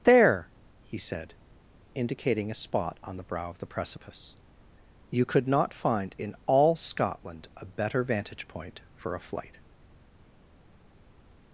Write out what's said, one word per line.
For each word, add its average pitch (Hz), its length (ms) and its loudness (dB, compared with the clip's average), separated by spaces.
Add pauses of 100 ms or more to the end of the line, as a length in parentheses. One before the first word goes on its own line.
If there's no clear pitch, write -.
"There," 190 480 8 (300)
he - 160 -10
said, 82 380 -6 (600)
indicating 120 560 -2
a 113 40 -8
spot - 480 -2
on 95 140 -10
the 90 60 -12
brow 87 260 -6
of 87 100 -16
the - 80 -10
precipice, - 720 -8 (720)
"you 123 160 2
could 131 220 2
not 139 260 2
find 104 440 -2
in 104 180 -8 (100)
all 147 300 6
Scotland 90 720 -4 (100)
a - 80 -14
better 107 380 -2
vantage 113 440 -4
point 85 340 -12 (100)
for 87 240 -8
a 92 40 -8
flight." - 420 -12 (1900)